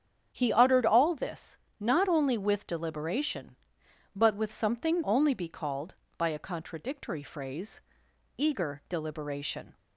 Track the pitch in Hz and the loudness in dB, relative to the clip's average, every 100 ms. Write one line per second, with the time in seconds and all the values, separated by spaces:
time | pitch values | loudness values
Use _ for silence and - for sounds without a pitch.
0 | _ _ _ - 240 202 247 254 220 226 | _ _ _ 0 2 6 6 6 6 4
1 | 320 302 139 - - - _ _ 208 285 | 4 0 -6 -6 -14 -18 _ _ 0 2
2 | 392 330 285 233 202 202 - 165 160 156 | 4 2 2 0 0 0 -2 -4 -4 -4
3 | 160 220 294 143 131 127 _ _ _ _ | -4 -2 -2 -6 -10 -20 _ _ _ _
4 | _ 190 220 202 214 - 220 233 320 339 | _ 2 2 4 -4 0 0 0 0 2
5 | 202 233 302 220 165 - 151 139 175 - | 2 2 2 0 -6 -4 -4 -4 -6 -14
6 | _ _ 170 151 - 170 - 160 240 302 | _ _ -2 -2 -6 -8 -6 -8 -8 -8
7 | - 156 143 151 135 143 214 - _ _ | -6 -8 -6 -8 -6 -6 -8 -12 _ _
8 | _ _ _ - 302 269 156 143 _ 165 | _ _ _ -2 -2 0 -4 -4 _ -4
9 | 156 151 147 143 143 143 - - _ | -4 -6 -4 -4 -4 -6 -10 -20 _